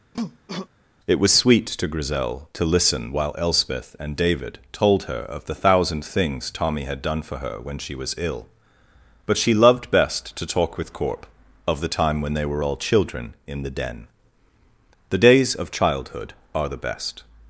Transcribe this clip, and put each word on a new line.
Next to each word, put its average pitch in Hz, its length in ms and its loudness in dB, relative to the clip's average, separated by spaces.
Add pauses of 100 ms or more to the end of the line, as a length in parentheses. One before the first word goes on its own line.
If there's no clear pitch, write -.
(1040)
It 90 140 0
was 98 140 2
sweet 117 340 4
to - 220 -6
Grizel 67 640 -4
to - 120 -2
listen 73 460 0
while 73 260 -4
Elspeth 78 600 -4
and 76 180 -6
David 78 420 0 (120)
told 101 340 4
her 62 180 -6
of 73 240 -10
the 76 80 -6
thousand 92 500 2
things 76 440 -2
Tommy 76 360 -4
had 67 180 -6
done 78 200 -2
for - 160 -10
her 55 220 -8
when 69 180 -8
she 71 180 -10
was 65 200 -6
ill, 71 300 -4 (800)
but 107 100 2
she - 160 2
loved 120 380 6
best - 460 0
to 85 100 -8
talk 85 320 -2
with - 140 -8
Corp - 340 -6 (400)
of 78 140 0
the 82 80 -2
time 78 320 0
when 73 140 -2
they 76 100 -2
were 73 180 -4
all 71 160 -2
children 69 580 0 (120)
in 71 160 -8
the 67 80 -6
Den. 60 360 -8 (1000)
The 95 80 0
days 123 380 8
of 82 160 -8
childhood 67 640 -2 (180)
are 76 160 -2
the 69 80 -8
best. - 460 -8 (260)